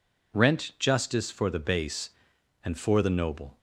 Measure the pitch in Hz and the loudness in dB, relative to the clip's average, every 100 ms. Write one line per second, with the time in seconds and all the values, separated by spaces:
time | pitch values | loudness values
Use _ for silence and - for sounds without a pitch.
0 | _ _ _ 104 123 156 - _ - 131 | _ _ _ 4 4 4 -4 _ 0 2
1 | - 120 - - 101 85 78 90 78 - | 0 -4 -4 -2 -2 -2 -2 -2 -2 -8
2 | - _ _ _ _ _ - 85 - 107 | -12 _ _ _ _ _ -8 -4 2 2
3 | 95 90 82 73 71 - | 2 0 -2 -4 -12 -16